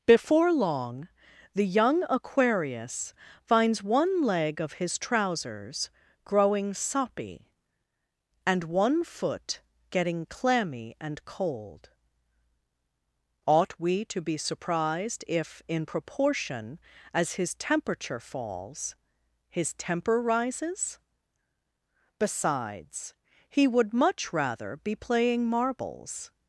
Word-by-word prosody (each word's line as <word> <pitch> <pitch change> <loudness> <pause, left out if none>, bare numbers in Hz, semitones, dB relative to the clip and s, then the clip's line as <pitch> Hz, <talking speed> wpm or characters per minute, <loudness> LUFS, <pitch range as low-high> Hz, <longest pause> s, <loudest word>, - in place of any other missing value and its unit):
Before 310 +9 +8
long, 140 - 0 0.4
the 205 +2 +2
young 225 - +5
Aquarius 195 - +1 0.3
finds 225 -2 +4
one 310 - +3
leg 170 - +1
of 155 -4 -4
his 175 -2 -2
trousers 160 - -2 0.4
growing 200 0 +3
soppy, 260 +6 -3 1.0
and 185 -1 +3
one 205 - +3
foot 330 - -5 0.3
getting 175 -3 0
clammy 175 - 0
and 150 -1 -8
cold. 135 - -6 1.6
Ought 160 +6 +5
we 180 +5 0
to 195 -4 -5
be 160 -1 -3
surprised 165 +6 -2
if 165 -2 -3
in 160 -1 -2
proportion 165 - -2 0.3
as 170 -1 +1
his 180 -3 -2
temperature 220 - -1
falls 105 -8 -7 0.6
his 170 -4 -1
temper 185 +7 0
rises? 250 - -1 1.2
Besides, - - -2 0.3
he 280 -1 +5
would 240 -4 +4
much 335 +11 +2
rather - - -2
be 210 0 -4
playing 240 0 +2
marbles. 240 +2 -3
195 Hz, 95 wpm, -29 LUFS, 160-240 Hz, 1.6 s, Before